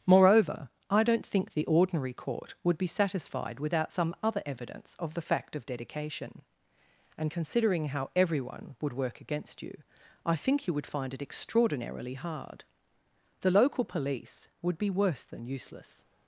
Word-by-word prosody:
Moreover, 185 - +8 0.2
I 210 +2 +6
don't 230 0 +3
think 195 -2 -1
the 155 - 0
ordinary 165 -6 +3
Court - - -7
would 175 -2 +3
be 185 - 0
satisfied 175 - -1
without 155 +2 0
some 170 -1 0
other 220 -2 +1
evidence 125 -4 -9
of 165 -2 -5
the 170 - -2
fact 155 - -2
of - - -8
dedication; 145 +4 -7 0.7
and 155 0 -2
considering 175 0 +1
how 135 -1 -3
everyone 160 -7 0
would 150 -3 -2
work 130 -1 -3
against 150 -1 -6
you, - - -10 0.5
I 165 0 +3
think 270 - +1
you - - +3
would 145 -1 -3
find 135 -3 -4
it 135 - -7
extraordinarily 140 - 0
hard. 155 +3 -8 0.8
The 185 - +4
local 245 +6 +5
police 140 - -4 0.2
would 175 -2 0
be 205 - +1
worse 190 - +1
than 115 - -11
useless." 135 0 -9
160 Hz, 160 wpm, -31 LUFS, 140-185 Hz, 0.8 s, Moreover